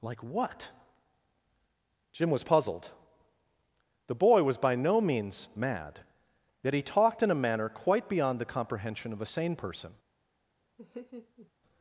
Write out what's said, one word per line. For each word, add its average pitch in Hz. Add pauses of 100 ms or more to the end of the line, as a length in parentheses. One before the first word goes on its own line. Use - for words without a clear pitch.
"Like 117
what?" 175 (1400)
Jim 170
was 131
puzzled. 113 (1160)
The 120
boy 190
was 135
by 127
no 170
means 117
mad, 104 (640)
yet 135
he 143
talked 220
in 220
a 180
manner 113
quite 202
beyond 131
the 117
comprehension 113
of 104
a 110
sane 170
person. - (1900)